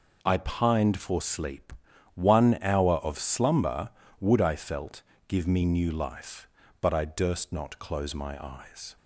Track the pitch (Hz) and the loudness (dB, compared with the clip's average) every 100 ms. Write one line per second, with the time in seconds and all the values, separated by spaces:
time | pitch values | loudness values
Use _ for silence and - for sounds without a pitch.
0 | _ _ 95 92 - - 117 113 107 92 | _ _ 0 0 -2 0 2 4 2 0
1 | - 90 - - 76 69 - - _ - | -2 -4 -2 -6 -8 -8 -16 -20 _ -20
2 | _ - 90 110 120 113 98 98 92 85 | _ 0 6 8 6 4 2 4 4 2
3 | 78 73 - - 123 160 78 65 101 _ | -2 -6 -8 0 0 2 -2 -4 -8 _
4 | - _ 98 117 85 73 - 73 73 - | -20 _ 2 2 2 -2 -6 -8 -8 -16
5 | _ _ _ 95 82 90 87 87 85 80 | _ _ _ -2 2 2 2 2 0 -2
6 | 69 69 - - - _ _ _ 90 80 | -6 -8 -16 -18 -20 _ _ _ 0 0
7 | 76 - 90 87 - 80 71 - - 76 | -2 -2 -2 -2 -6 -8 -8 -14 -8 -6
8 | 73 73 71 69 71 67 - - - - | -6 -8 -8 -10 -12 -14 -18 -18 -18 -18